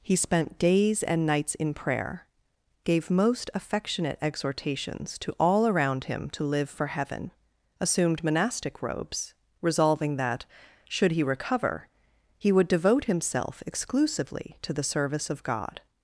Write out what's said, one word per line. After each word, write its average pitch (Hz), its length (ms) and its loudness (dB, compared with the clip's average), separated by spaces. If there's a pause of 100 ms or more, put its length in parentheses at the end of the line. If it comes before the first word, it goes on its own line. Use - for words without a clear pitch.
He 190 140 2
spent - 440 0
days 202 440 4
and 165 240 0
nights 147 280 0
in 151 200 -2
prayer, 135 500 -4 (580)
gave 170 280 2
most 208 420 2
affectionate - 680 -4
exhortations - 1000 -4
to - 200 -6
all 196 280 4
around 139 380 0
him - 260 -4
to - 120 -6
live 143 260 0
for - 180 -4
heaven, - 440 -6 (480)
assumed 165 440 2
monastic 160 580 0
robes, - 540 -6 (260)
resolving 156 540 2
that, 127 300 -2 (420)
should - 240 2
he 160 120 2
recover, - 680 -2 (480)
he 202 140 2
would 190 180 6
devote 190 360 4
himself - 600 -2
exclusively - 960 -2
to - 100 -8
the 143 120 -2
service 147 460 -2
of 147 140 -6
God. - 380 -6 (220)